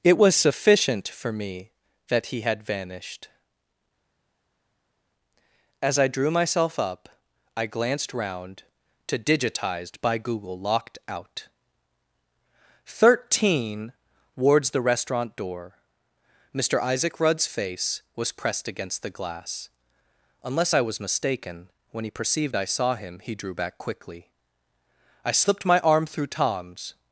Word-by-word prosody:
It 180 0 +8
was 200 -4 +8
sufficient 150 - +5
for 120 - -6
me 100 -1 -8 0.3
that 120 -1 +1
he 120 - -5
had 110 -1 -1
vanished. 95 -4 -8 2.5
As 135 +1 +2
I 135 -1 +6
drew 135 +4 0
myself 170 -1 +1
up 90 -1 -5 0.5
I 115 0 -1
glanced 120 +6 -3
round 95 -6 -7 0.4
to - - -2
Digitized 110 - -1
by 115 -1 +1
Google 105 -5 -6
LOCKED 110 +4 -2
OUT. - - -10 1.4
Thirteen 180 - +4 0.4
wards 140 +1 +4
the 140 - 0
restaurant 120 -1 0
door. 90 -1 -9 0.8
Mister - - +1
Isaac 130 +8 -1
Rudd's 160 0 +4
face 90 -2 -3
was - - -2
pressed - - -3
against - - -6
the - - -5
glass. 85 -1 -8 0.7
Unless 165 +7 +1
I - - +6
was 115 -3 -3
mistaken, 95 -4 -3 0.2
when 110 0 -7
he 110 - -7
perceived 150 0 0
I 100 - 0
saw 125 +7 +1
him 90 -6 -12
he 115 - -6
drew 95 -4 -9
back - - -6
quickly. 85 0 -10 1.0
I - - 0
slipped 200 -1 +3
my 180 0 +6
arm 160 -1 +4
through 150 -2 -5
Tom's. 90 0 -3
120 Hz, 125 wpm, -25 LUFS, 100-150 Hz, 2.5 s, It